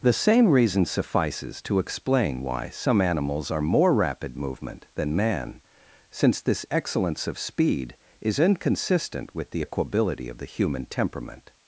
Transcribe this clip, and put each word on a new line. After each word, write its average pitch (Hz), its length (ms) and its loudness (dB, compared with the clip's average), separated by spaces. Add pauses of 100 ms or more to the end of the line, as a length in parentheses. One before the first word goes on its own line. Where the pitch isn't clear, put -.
The 123 100 6
same 226 340 4
reason 117 380 4
suffices - 760 -2
to 101 160 0
explain 92 640 0
why 62 280 -4
some 117 320 2
animals 76 500 0
are 78 100 -2
more 127 320 4
rapid 71 420 -2
movement 65 600 -8
than 76 200 -2
man, 85 460 -2 (480)
since - 320 2
this - 300 -2
excellence 95 560 -2
of 78 100 -6
speed 85 580 -2 (240)
is 107 200 -2
inconsistent 156 960 0
with 78 160 -6
the 85 100 -2
equability 76 680 -2
of 60 80 -10
the 71 80 -8
human 71 400 -2
temperament. - 680 -6 (160)